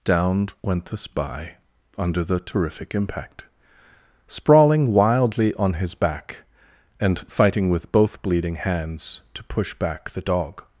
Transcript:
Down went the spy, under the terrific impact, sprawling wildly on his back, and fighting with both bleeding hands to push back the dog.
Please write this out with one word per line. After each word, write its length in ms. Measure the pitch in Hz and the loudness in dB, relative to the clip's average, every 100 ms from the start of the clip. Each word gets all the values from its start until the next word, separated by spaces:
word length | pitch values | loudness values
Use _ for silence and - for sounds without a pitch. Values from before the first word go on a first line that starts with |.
Down 460 | - 87 90 95 101 - | 2 2 2 0 -2 -4
went 220 | 101 90 | -2 -2
the 120 | - 104 | -4 -10
spy, 600 | - - 71 71 80 - _ _ _ | -6 -6 -6 -8 -12 -16 _ _ _
under 280 | - 87 87 | -6 -2 -2
the 160 | 85 90 | 0 -2
terrific 560 | - 104 80 - 78 | -2 -2 -2 -6 -6
impact, 500 | 104 101 80 - - - _ _ _ - _ _ _ _ | -4 -4 -6 -12 -20 -20 _ _ _ -20 _ _ _ _
sprawling 680 | - - 156 151 151 135 | -4 6 6 8 4 4
wildly 600 | 101 107 123 120 113 110 | 4 4 4 0 2 0
on 180 | - 98 | 2 -2
his 200 | 82 92 | 0 -6
back, 460 | - 85 73 - - _ _ _ _ _ _ | -2 -2 -2 -14 -20 _ _ _ _ _ _
and 200 | 98 87 | 0 0
fighting 500 | - - 104 104 92 | -4 2 2 4 0
with 220 | 85 - | 0 2
both 280 | 107 107 - | 2 2 0
bleeding 320 | 101 87 85 | -2 0 0
hands 680 | 85 95 87 80 80 - - _ | -4 -4 -4 -4 -8 -10 -12 _
to 80 | - | -16
push 320 | - - 98 | -6 -4 -4
back 340 | - 85 78 - | -4 -4 -4 -10
the 120 | - | -8
dog. 420 | 87 90 78 - - _ | -2 -2 -2 -10 -20 _